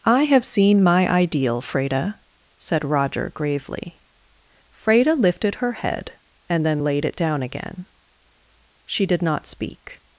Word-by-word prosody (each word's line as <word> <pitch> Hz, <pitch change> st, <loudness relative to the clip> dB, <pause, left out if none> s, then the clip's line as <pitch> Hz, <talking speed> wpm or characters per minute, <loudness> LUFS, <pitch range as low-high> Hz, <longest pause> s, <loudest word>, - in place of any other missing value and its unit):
"I 245 Hz, +5 st, +5 dB
have 275 Hz, -4 st, +4 dB
seen 200 Hz, -1 st, +5 dB
my 180 Hz, 0 st, +5 dB
ideal, 150 Hz, -10 st, +1 dB
Freda," 135 Hz, +10 st, -3 dB, 0.4 s
said 160 Hz, -2 st, -2 dB
Roger 140 Hz, -1 st, -1 dB
gravely. 145 Hz, +3 st, -6 dB, 0.7 s
Freda 245 Hz, +8 st, +3 dB
lifted 195 Hz, 0 st, +1 dB
her 245 Hz, -1 st, -3 dB
head 220 Hz, -, -6 dB, 0.4 s
and 165 Hz, -2 st, 0 dB
then 155 Hz, -2 st, 0 dB
laid 145 Hz, 0 st, -1 dB
it -, -, -3 dB
down 155 Hz, -5 st, -1 dB
again. 180 Hz, +8 st, -9 dB, 1.0 s
She 200 Hz, -, 0 dB
did 175 Hz, -2 st, 0 dB
not 160 Hz, -3 st, -1 dB
speak. -, -, -8 dB
175 Hz, 135 wpm, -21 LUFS, 145-200 Hz, 1.0 s, I